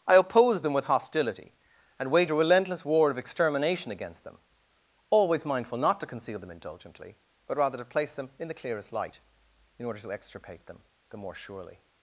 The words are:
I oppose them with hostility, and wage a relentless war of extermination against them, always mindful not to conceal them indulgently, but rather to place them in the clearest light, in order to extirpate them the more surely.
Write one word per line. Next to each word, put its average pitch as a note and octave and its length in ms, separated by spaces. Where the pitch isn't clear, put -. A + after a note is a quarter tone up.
I F#3 80
oppose G3+ 460
them D3 120
with C#3 120
hostility, B2+ 680
and C3+ 120
wage E3 200
a D#3 60
relentless F3+ 500
war D#3 260
of B2 60
extermination D3 760
against F2+ 320
them, - 140
always F3+ 360
mindful B2 320
not E3+ 220
to F3+ 80
conceal A2 320
them F2+ 120
indulgently, E2+ 680
but C3+ 100
rather C3+ 200
to A#2+ 80
place D3+ 280
them C3 160
in E3 80
the D#3 60
clearest A2+ 400
light, F#2+ 260
in A#2+ 80
order A2 140
to G2+ 140
extirpate - 540
them E2+ 120
the A2 80
more F#2+ 180
surely. F2+ 460